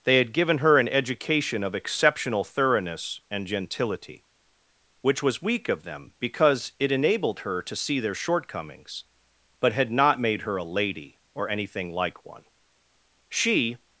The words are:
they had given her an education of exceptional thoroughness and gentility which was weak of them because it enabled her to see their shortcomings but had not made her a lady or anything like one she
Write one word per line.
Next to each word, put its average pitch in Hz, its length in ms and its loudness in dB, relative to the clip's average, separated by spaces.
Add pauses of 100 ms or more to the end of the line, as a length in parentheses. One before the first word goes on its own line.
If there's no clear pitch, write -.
they 131 140 6
had 117 160 2
given 160 260 2
her 147 200 6
an 117 80 2
education 131 760 0
of 98 120 -2
exceptional 113 680 2
thoroughness 101 840 -2
and 101 160 -4
gentility 95 800 -6 (760)
which 135 200 2
was 135 220 0
weak 233 260 -2
of 85 140 -2
them 73 360 -12
because 135 600 2
it 135 120 0
enabled 147 500 0
her 92 200 -4
to - 140 -10
see 143 240 -4
their 107 160 -2
shortcomings 78 880 -6 (560)
but 123 140 4
had 120 180 0
not 135 280 4
made 110 220 0
her 104 160 -4
a 90 60 -4
lady 87 560 -6 (160)
or 101 140 -4
anything 104 420 -6
like 87 340 -4
one - 200 -18 (840)
she 123 480 0 (240)